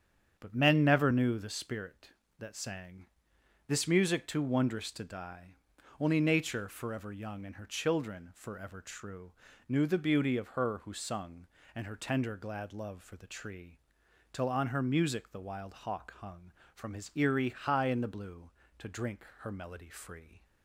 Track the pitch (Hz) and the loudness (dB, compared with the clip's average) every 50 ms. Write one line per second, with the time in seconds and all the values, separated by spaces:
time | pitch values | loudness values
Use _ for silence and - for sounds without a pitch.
0 | _ _ _ _ _ _ _ _ - 95 104 120 143 147 151 156 147 143 143 139 | _ _ _ _ _ _ _ _ -16 -6 0 4 6 6 8 8 8 8 8 8
1 | 147 135 123 123 127 123 117 110 95 104 - - - - 123 107 98 90 - _ | 6 6 6 6 4 4 2 0 -4 -6 -8 -8 -8 -6 -6 -6 -6 -10 -12 _
2 | - - _ _ _ _ _ _ 110 107 - - - 120 98 92 92 90 87 92 | -20 -20 _ _ _ _ _ _ -14 -12 -10 -10 -8 -8 -8 -10 -10 -14 -16 -18
3 | 92 _ _ _ _ _ _ _ _ _ _ _ _ - 143 143 - 160 170 185 | -20 _ _ _ _ _ _ _ _ _ _ _ _ 0 0 0 4 6 6 6
4 | 196 170 170 170 - - - 151 147 131 127 127 127 123 113 107 98 - - - | 6 6 2 -2 -2 -2 -2 0 2 4 4 4 4 4 2 -2 -6 -8 -8 -10
5 | 107 87 98 92 90 87 87 90 90 92 95 _ _ _ _ _ _ - - - | -10 -8 -8 -10 -8 -10 -12 -14 -16 -20 -20 _ _ _ _ _ _ -20 -6 0
6 | 147 151 160 156 151 156 160 160 156 - - 117 101 95 - - - 113 110 110 | 2 4 4 6 6 6 4 4 2 0 -4 -4 -6 -6 -8 -8 -6 -6 -6 -6
7 | 101 104 101 98 110 107 104 101 98 98 95 92 104 - - - - 156 165 160 | -8 -8 -10 -8 -8 -8 -8 -8 -10 -12 -12 -14 -12 -8 -8 0 2 2 2 2
8 | 131 107 98 90 87 87 87 - - 117 104 92 95 95 95 95 - - - - | 0 -4 -8 -10 -14 -16 -20 -14 -12 -12 -10 -10 -10 -10 -12 -14 -14 -12 -14 -12
9 | - 101 95 90 90 90 - _ - - - - _ - 127 139 151 147 185 175 | -10 -10 -10 -12 -14 -16 -20 _ -20 -20 -20 -20 _ 0 2 2 4 4 2 2
10 | 147 156 151 147 139 135 123 117 104 - - 131 127 117 107 95 - 104 98 - | 4 4 4 4 4 4 2 0 0 -2 -2 0 0 0 0 -4 -8 -10 -10 -8
11 | - - 120 104 92 87 85 85 90 _ _ _ - - - 113 107 101 107 - | -6 -4 -4 -4 -6 -8 -14 -16 -18 _ _ _ -20 -12 -10 -8 -8 -8 -8 -10
12 | - - 139 135 123 117 107 98 110 107 107 104 104 101 101 107 107 101 95 90 | -2 0 2 2 2 0 -4 -6 -8 -8 -6 -6 -8 -8 -8 -8 -8 -8 -10 -12
13 | - - - 87 95 - - - - 107 98 90 87 87 85 _ _ _ _ _ | -14 -18 -18 -18 -14 -14 -14 -10 -10 -10 -10 -12 -14 -18 -20 _ _ _ _ _
14 | _ _ _ _ _ _ - - 127 127 123 131 139 127 127 139 131 127 135 160 | _ _ _ _ _ _ -2 0 0 2 2 2 2 2 0 0 2 4 4 4
15 | 170 151 123 107 - _ - 98 92 98 98 98 98 98 - - - 113 104 87 | 4 4 0 -4 -6 _ -14 -12 -10 -8 -8 -8 -8 -10 -14 -10 -6 -4 -4 -4
16 | - - - - - 98 90 87 90 90 _ _ - - _ - - 107 101 104 | -6 -14 -16 -12 -12 -12 -12 -14 -18 -20 _ _ -20 -20 _ -12 -10 -8 -8 -10
17 | 101 - _ 147 143 139 135 135 131 123 - - - 143 143 135 131 131 127 120 | -12 -8 _ 2 4 4 4 4 2 0 -2 -2 0 2 2 4 4 2 2 2
18 | 120 110 98 104 101 95 87 85 85 85 _ _ _ _ _ - - 107 95 107 | 0 -2 -4 -8 -8 -10 -10 -14 -16 -20 _ _ _ _ _ -14 -12 -10 -6 -4
19 | 117 117 101 - - - - - - 113 101 92 90 87 90 85 85 82 - - | -4 -4 -4 -8 -16 -20 -20 -10 -8 -8 -6 -6 -8 -10 -10 -14 -14 -16 -16 -16
20 | - - 87 82 80 80 82 87 _ _ _ _ | -14 -14 -14 -14 -16 -20 -20 -20 _ _ _ _